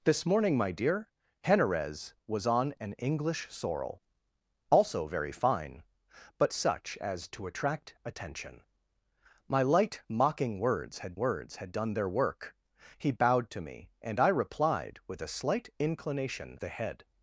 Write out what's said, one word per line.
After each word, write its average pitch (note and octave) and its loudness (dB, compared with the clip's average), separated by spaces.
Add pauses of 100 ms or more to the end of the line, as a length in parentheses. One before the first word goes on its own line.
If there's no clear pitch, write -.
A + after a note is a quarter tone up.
This D#3 4
morning, F#3+ 4
my G2+ 2
dear, D3+ -2 (320)
Henarez F2+ 2 (100)
was G#2+ -2
on B2 2
an G2+ -6
English D3+ -2
sorrel, - -4 (720)
also D3 4
very D2+ -4
fine, D#2+ -2 (560)
but - 4
such - -4
as F#2 -6
to F#2+ -10
attract - -4
attention. D2 -10 (840)
My C3+ 2
light, E3+ 2
mocking A#2+ 2
words F#2 -2
had F2+ -8
words F#2+ -4
had F#2 -10
done A2 -2
their G2+ 0
work. G2 -2 (440)
He D3+ 2
bowed B2 4
to G2 -8
me C2 -14 (100)
and A2 -4
I D3 6
replied B2+ 0
with F2+ -8
a D#2+ -6
slight F#3+ -2 (120)
inclination C#3 -4
the F2+ -6
head. F#2+ -6 (180)